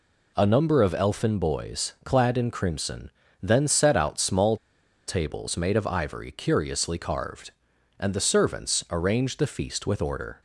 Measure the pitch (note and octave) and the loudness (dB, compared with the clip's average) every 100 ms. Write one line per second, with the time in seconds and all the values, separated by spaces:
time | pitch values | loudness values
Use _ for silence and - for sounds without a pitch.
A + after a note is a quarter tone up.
0 | _ _ _ - G2+ A#2 D#3 D3+ G2 D#2+ | _ _ _ 0 4 4 4 4 4 4
1 | G2+ - A2+ G#2 E2+ C2+ A1 - - - | 0 2 0 2 0 -2 -6 -6 -8 -8
2 | - C3 A#2+ B2 A#2+ - F#2 D2+ - A#1+ | 0 2 4 2 -2 -2 -2 -2 -6 -10
3 | A#1 _ _ _ F#2 A#2+ D3 - D3+ A2 | -14 _ _ _ 2 2 4 4 4 4
4 | D2 - - F#2+ G#2 A2 _ _ _ _ | 0 -2 0 2 4 2 _ _ _ _
5 | - F#2 D2+ - - - F2 G#2+ G2 F#2 | -6 -2 -2 -4 -6 -2 0 0 0 -2
6 | - - - - - C#3+ C#2+ C#2 - E2+ | -4 -8 -12 -6 0 0 0 -4 -4 -4
7 | - C#2 C2+ - - _ _ _ _ _ | -4 -4 -6 -12 -20 _ _ _ _ _
8 | G2+ G2 - G#3 F3+ A1 G#1+ - - E2+ | -4 -2 0 2 2 -2 -4 -6 -4 -2
9 | F2+ A#2 C3 - D3 - C2 - - G2+ | 0 0 -2 -2 -4 -4 -8 -6 -4 -2
10 | D2 C2+ A#1 - | -2 -4 -8 -12